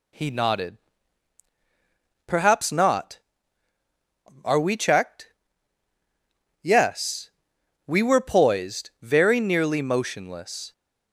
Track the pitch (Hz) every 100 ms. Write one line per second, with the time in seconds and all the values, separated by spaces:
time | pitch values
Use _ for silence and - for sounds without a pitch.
0 | _ - 151 120 117 104 90 110 _ _
1 | _ _ _ _ _ _ _ _ _ _
2 | _ _ - 175 196 226 - 156 185 101
3 | - - _ _ _ _ _ _ _ _
4 | _ _ _ - - 147 160 220 - 156
5 | 247 - - _ _ _ _ _ _ _
6 | _ _ _ _ _ _ 151 226 117 -
7 | - - - _ _ _ _ _ - 175
8 | 233 262 254 196 135 98 92 - - _
9 | 117 147 190 240 214 170 156 151 131 127
10 | 123 - 92 87 87 - - _ _ _
11 | _